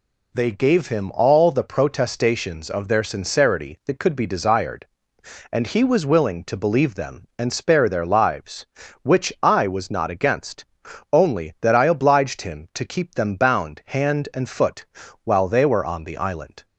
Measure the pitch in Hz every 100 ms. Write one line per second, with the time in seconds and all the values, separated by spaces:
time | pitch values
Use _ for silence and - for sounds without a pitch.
0 | _ _ _ 127 120 101 135 175 143 110
1 | 95 - 123 151 170 135 - - 143 -
2 | 123 - 120 113 95 82 78 101 101 110
3 | 104 104 95 - 135 87 71 - - 135
4 | 185 131 104 92 107 113 73 58 - _
5 | _ _ - - - 113 117 208 254 240
6 | 143 160 131 87 87 104 104 117 151 101
7 | 71 64 - - 120 - - 160 113 87
8 | 85 104 101 71 - - - - - _
9 | 123 185 - - - 208 101 95 92 98
10 | 82 87 139 87 - - - _ - -
11 | _ 147 185 98 80 - 113 117 143 156
12 | 135 143 135 - 98 76 80 - 117 -
13 | 175 - 104 95 127 117 80 76 - 135
14 | 143 147 143 131 127 - 117 - - -
15 | - _ - 98 95 117 143 107 71 85
16 | 80 82 95 85 71 - _